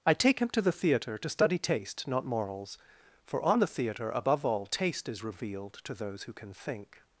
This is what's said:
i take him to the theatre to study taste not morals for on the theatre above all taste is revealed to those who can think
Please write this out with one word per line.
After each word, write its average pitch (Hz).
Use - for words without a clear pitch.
i 160
take 254
him 233
to -
the 185
theatre 127
to -
study 175
taste -
not 131
morals 101
for -
on 196
the 208
theatre 113
above 135
all 110
taste -
is 107
revealed 101
to 139
those 101
who 113
can 101
think -